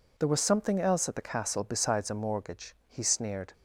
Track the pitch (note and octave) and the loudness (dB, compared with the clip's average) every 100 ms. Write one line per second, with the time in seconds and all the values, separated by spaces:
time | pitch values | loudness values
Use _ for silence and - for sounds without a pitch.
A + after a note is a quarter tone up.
0 | _ _ D3+ D3 - G#3 G#3 G3 F#3 F3+ | _ _ 2 2 4 2 2 2 2 2
1 | - - - A#2+ G#2 - G#2+ A2+ - G#2+ | 0 -4 -4 -4 -2 -4 -2 0 2 2
2 | G#2 G#2 G#2+ G#2+ - F2 - _ _ - | 0 -4 -2 -4 -6 -14 -16 _ _ -4
3 | A2 - A2 G2 F#2 - | 0 0 0 -4 -6 -12